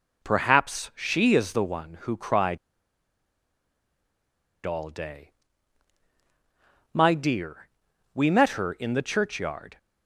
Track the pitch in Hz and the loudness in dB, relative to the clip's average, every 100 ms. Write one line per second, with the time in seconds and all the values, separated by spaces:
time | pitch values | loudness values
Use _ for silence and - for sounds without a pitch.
0 | _ _ - 107 117 139 - - - - | _ _ 0 0 6 4 4 -12 -12 -10
1 | - 165 240 175 95 120 95 85 80 82 | -4 0 4 4 2 -4 -4 -6 -10 -12
2 | - 113 - 107 92 87 _ _ _ _ | -8 -8 0 0 0 -4 _ _ _ _
3 | _ _ _ _ _ _ _ _ _ _ | _ _ _ _ _ _ _ _ _ _
4 | _ _ _ _ _ _ 90 82 78 78 | _ _ _ _ _ _ -8 -6 -8 -10
5 | 78 71 73 _ _ _ _ _ _ _ | -12 -14 -20 _ _ _ _ _ _ _
6 | _ _ _ _ _ _ _ _ _ 160 | _ _ _ _ _ _ _ _ _ 2
7 | 165 160 143 113 80 76 - _ _ _ | 4 4 -2 -2 -6 -12 -20 _ _ _
8 | _ 131 147 196 277 - 92 - 117 123 | _ -2 2 4 2 0 -4 -4 -4 -4
9 | - 214 208 - 85 73 - - _ _ | -2 -4 -4 -4 -6 -6 -16 -20 _ _